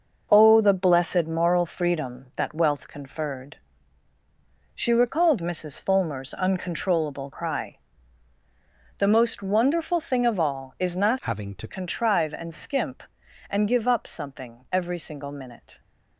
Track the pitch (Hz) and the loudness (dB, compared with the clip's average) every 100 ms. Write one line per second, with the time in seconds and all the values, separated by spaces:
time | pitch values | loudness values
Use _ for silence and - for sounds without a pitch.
0 | _ _ _ 208 220 220 202 185 180 175 | _ _ _ 6 8 8 6 4 4 4
1 | 175 180 160 165 170 180 170 - 175 165 | 4 0 0 0 2 2 0 -2 0 0
2 | 131 123 135 - 143 156 160 143 - 151 | -4 -8 -12 -6 -6 0 0 0 -8 -14
3 | 139 - 151 131 135 - _ _ _ _ | -12 -6 -6 -6 -10 -18 _ _ _ _
4 | _ _ _ _ _ _ _ - - 233 | _ _ _ _ _ _ _ -6 0 2
5 | 240 302 349 233 170 170 151 - - 190 | 2 2 2 2 -2 -4 -4 -4 0 0
6 | 170 135 135 - 185 185 185 165 - 170 | 0 -4 -8 -2 -2 0 -2 -4 0 0
7 | 156 139 139 - 170 143 113 - _ _ | 0 -6 -10 -6 -4 -4 -6 -14 _ _
8 | _ _ _ _ _ _ _ _ _ _ | _ _ _ _ _ _ _ _ _ _
9 | 202 220 233 - 190 208 254 330 - 349 | 2 4 2 -2 -2 2 2 0 0 -4
10 | - 247 240 202 156 135 135 _ 180 175 | 0 0 0 2 0 -2 -12 _ -2 0
11 | 202 254 - 104 98 95 113 - 185 - | 0 0 -4 -6 -6 -8 -10 -8 -6 -2
12 | 233 190 156 151 170 160 - 269 156 - | 0 2 0 -4 -8 -6 -4 -2 -2 -8
13 | - _ _ - - 202 208 240 220 240 | -20 _ _ -20 -6 -2 0 0 2 -2
14 | - - 143 - 123 117 - 185 175 175 | -2 -8 -8 -10 -14 -14 -4 -2 -2 -6
15 | - 147 143 143 127 117 - - _ _ | -6 -6 -8 -8 -10 -14 -18 -20 _ _
16 | _ | _